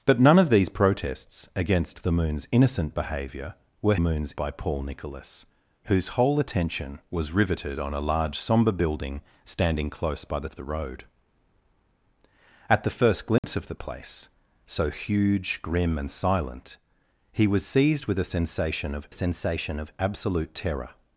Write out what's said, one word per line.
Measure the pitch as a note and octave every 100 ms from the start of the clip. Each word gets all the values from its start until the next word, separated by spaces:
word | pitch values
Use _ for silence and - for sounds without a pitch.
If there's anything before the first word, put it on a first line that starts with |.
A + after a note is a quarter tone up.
But | - B2
none | C3 F3
of | E3
these | G#2+ F#2
protests | - G2 G2 C#2 C2 - - -
against | F#2+ F2 F2+ D#2 -
the | F2+
moon's | E2+ D#2+ D2 -
innocent | A#2+ C3 - D#2
behaviour | D#2+ D2 D2+ C2+ C2+ C#2 - _ _
were | G#2 G2
moon's | E2+ D#2 D2
by | - D2
Paul | - F2+ C#2+
Nicholas, | C#2+ C#2 D2+ C#2 - - - _ _ _
whose | - F#2+ F2+
whole | - B2+ D3
attention | C3+ F#2+ E2 - C#2 C#2 _
was | E2+ D2+
riveted | F2 G2 E2 C#2+ C#2
on | C#2+
a | C#2+
large | D2 D#2+ D#2+ -
sombre | - A2+ A2+
building | F2+ E2 D2+ C#2 C#2+ _ _
standing | - - F2 D#2 D2
close | - E2 D2
by | - C#2+
the |
of | C#2+ -
the |
road. | C2+ D#2 C#2 B1 - _ _ _ _ _ _ _ _ _ _ _ _ _ _ _ -
At | G#2+
the | -
first | - A#2+ G2 -
glimpse | A2+ -
of | - -
the |
place, | - - C2 - - - _ _ _ -
so | - D#2
huge, | - - G#2 G2+ G2+ F#2 -
grim, | - E2+ F2 D#2
and | C#2
silent, | - F#2 F#2+ C2+ B1 - - _ _ _ _ _
he | - G#2
was | G2 -
seized | C3+ D3 D3 -
with | F#2+
a |
sensation | F2+ F2 E2 - D#2+ - D2+
of | D2 -
sensation | - F2+ F2 F#2 E2+ - D2+
of | D2+ -
absolute | F#2+ - A2 E2+ D#2+
terror. | - F2+ C#2+ B1 - _